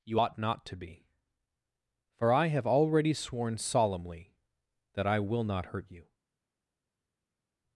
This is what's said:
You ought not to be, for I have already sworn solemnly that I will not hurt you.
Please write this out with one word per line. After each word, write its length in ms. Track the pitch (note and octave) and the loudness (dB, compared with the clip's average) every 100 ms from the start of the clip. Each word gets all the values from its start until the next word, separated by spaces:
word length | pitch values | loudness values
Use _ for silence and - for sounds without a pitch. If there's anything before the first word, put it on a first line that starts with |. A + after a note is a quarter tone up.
You 160 | - A2 | 0 0
ought 220 | A2+ - | 0 0
not 260 | A2 A#2+ - | -4 -4 -8
to 100 | F#2 | -12
be, 280 | F2 F2 _ _ _ _ _ _ _ _ _ _ _ _ | -12 -18 _ _ _ _ _ _ _ _ _ _ _ _
for 160 | A#2 | 2
I 140 | C3 E3 | 4 4
have 200 | D3 A2 | 0 2
already 460 | C3 D#3 D#3 D#3 | 4 4 4 2
sworn 440 | D3 - A#2+ A#2 A2 | -2 -4 -4 -4 -4
solemnly 800 | - B2+ A2 F2+ F2 E2 - _ _ _ _ _ _ | 0 2 2 0 -8 -14 -18 _ _ _ _ _ _
that 160 | - G2 | -2 0
I 100 | G#2+ | 0
will 240 | G2+ A#2 | 0 -2
not 240 | A2 F#2+ F2+ | -2 -4 -4
hurt 240 | G2 - | -10 -10
you. 180 | F2 - _ _ _ _ _ _ _ _ _ _ _ _ _ _ _ _ | -20 -20 _ _ _ _ _ _ _ _ _ _ _ _ _ _ _ _